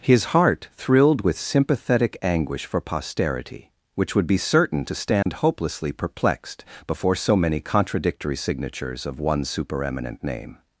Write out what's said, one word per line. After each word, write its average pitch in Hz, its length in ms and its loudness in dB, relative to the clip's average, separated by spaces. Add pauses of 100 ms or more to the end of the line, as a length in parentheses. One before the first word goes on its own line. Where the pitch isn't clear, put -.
His 123 300 6
heart 165 440 2
thrilled 135 440 4
with 92 160 2
sympathetic 127 840 0
anguish 80 420 0
for 87 160 -2
posterity, 71 880 -4 (240)
which - 220 -2
would 95 100 4
be 98 120 2
certain 156 480 2
to 90 100 -6
stand - 460 -2
hopelessly 82 500 -2
perplexed - 760 -4 (220)
before - 260 0
so 107 220 2
many 82 240 2
contradictory 85 760 -2
signatures 65 720 -6
of 67 140 -8
one 73 260 0
supereminent 65 800 -6
name. 55 340 -8 (240)